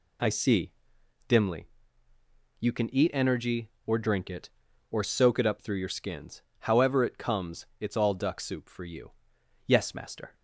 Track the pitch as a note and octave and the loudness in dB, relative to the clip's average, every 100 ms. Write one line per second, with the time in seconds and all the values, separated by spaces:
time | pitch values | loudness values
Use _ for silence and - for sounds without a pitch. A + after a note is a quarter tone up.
0 | _ _ A2+ - - G#2+ D#2+ _ _ _ | _ _ -2 0 2 2 0 _ _ _
1 | _ _ _ A#2 G2 E2 - - _ _ | _ _ _ 4 4 -4 -12 -20 _ _
2 | _ _ _ _ _ _ A#2+ A#2 A#2 C3 | _ _ _ _ _ _ -4 -2 -2 2
3 | E3 C#3+ C3 B2+ A#2+ A#2 A2+ _ - A2+ | 2 2 0 0 0 -4 -6 _ -2 0
4 | A2 G2 - F2+ - _ _ _ _ A2+ | 2 0 -2 -10 -12 _ _ _ _ -4
5 | G2+ - B2+ A#2 A2 G#2 - G2+ F#2 - | -4 4 4 4 0 -2 -6 -4 -4 -6
6 | G2 D#2 D2+ - _ _ - A#2 C3 C3+ | -8 -8 -12 -20 _ _ 2 4 4 2
7 | A#2+ - - G#2 F2 E2 - _ G#2+ A2+ | 0 -2 -2 -2 -2 -10 -16 _ -6 0
8 | G#2+ F#2+ G2 F2+ - E2+ - - F2 D#2+ | 0 2 -4 -6 -8 -10 -10 -14 -10 -10
9 | - _ _ _ _ _ - A#2+ - - | -14 _ _ _ _ _ 2 2 2 -10
10 | - - - _ | -14 -14 -16 _